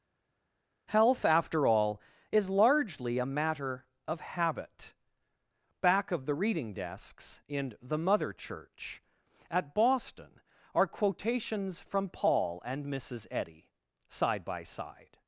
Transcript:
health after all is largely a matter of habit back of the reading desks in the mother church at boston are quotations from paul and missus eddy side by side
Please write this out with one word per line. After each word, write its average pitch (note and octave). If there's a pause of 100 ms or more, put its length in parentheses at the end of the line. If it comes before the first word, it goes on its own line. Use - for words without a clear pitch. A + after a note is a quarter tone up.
(880)
health A3+
after D#3+
all G#2+ (320)
is G#3
largely G3
a B2+
matter C#3 (220)
of D#3+
habit - (880)
back F#3+
of C#3
the C#3+
reading D3+
desks -
in C#3
the C#3+
mother E3+
church - (480)
at D#3+
boston A#3 (320)
are F3
quotations G3+
from G3
paul G2+
and C#3
missus C3
eddy E2+ (380)
side A2
by F2
side - (100)